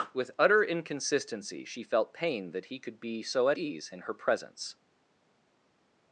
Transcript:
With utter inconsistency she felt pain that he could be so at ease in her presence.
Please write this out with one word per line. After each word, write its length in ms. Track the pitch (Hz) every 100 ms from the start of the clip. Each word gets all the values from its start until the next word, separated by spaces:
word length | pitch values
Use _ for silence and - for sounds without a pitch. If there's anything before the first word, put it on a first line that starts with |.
| -
With 180 | 131 123 -
utter 260 | 170 214
inconsistency 1000 | 202 170 160 143 - 143 - 110 101 80
she 200 | 65 127
felt 300 | 113 113 -
pain 380 | - 170 120 90
that 140 | 90
he 140 | - 131
could 200 | - 107
be 220 | 120 113
so 280 | 107 135 127
at 100 |
ease 380 | 151 151 78 -
in 80 | 92
her 140 | 104
presence. 640 | 107 - 107 82 - - - _ _ _ _ _ _ _ _ _ _ _ _ _